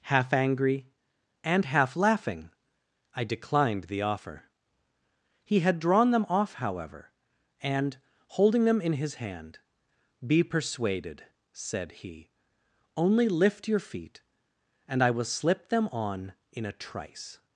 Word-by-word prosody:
"Half 130 Hz, -2 st, +2 dB
angry, 135 Hz, 0 st, +2 dB, 0.6 s
and 180 Hz, +4 st, +2 dB
half 135 Hz, -2 st, +2 dB
laughing, 180 Hz, -, +1 dB, 0.6 s
I 125 Hz, -, -2 dB
declined 115 Hz, -, 0 dB
the 100 Hz, +3 st, -5 dB
offer. 105 Hz, -1 st, -5 dB, 1.0 s
He 205 Hz, -, +2 dB
had 185 Hz, -1 st, +2 dB
drawn 200 Hz, +9 st, +5 dB
them 230 Hz, -3 st, +3 dB
off, 205 Hz, +4 st, 0 dB
however, 90 Hz, -, -8 dB, 0.5 s
and, 135 Hz, -1 st, -2 dB, 0.3 s
holding 220 Hz, +4 st, +4 dB
them 225 Hz, 0 st, +4 dB
in 165 Hz, -2 st, 0 dB
his 150 Hz, 0 st, -4 dB
hand, 85 Hz, -9 st, -11 dB, 0.7 s
'Be 155 Hz, +7 st, +5 dB
persuaded,' 130 Hz, -, -4 dB, 0.3 s
said -, -, -7 dB
he; 80 Hz, -1 st, -16 dB, 0.7 s
'only 210 Hz, +9 st, +4 dB
lift 200 Hz, +3 st, +2 dB
your 215 Hz, -1 st, +2 dB
feet, 85 Hz, -, -13 dB, 0.7 s
and 130 Hz, -1 st, +1 dB
I 125 Hz, -, +5 dB
will 120 Hz, 0 st, -3 dB
slip 150 Hz, +10 st, -1 dB
them 230 Hz, -1 st, +2 dB
on 95 Hz, -4 st, -6 dB, 0.2 s
in 115 Hz, -3 st, -8 dB
a 100 Hz, -, -5 dB
trice.' -, -, -12 dB
135 Hz, 130 wpm, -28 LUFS, 115-185 Hz, 1.0 s, drawn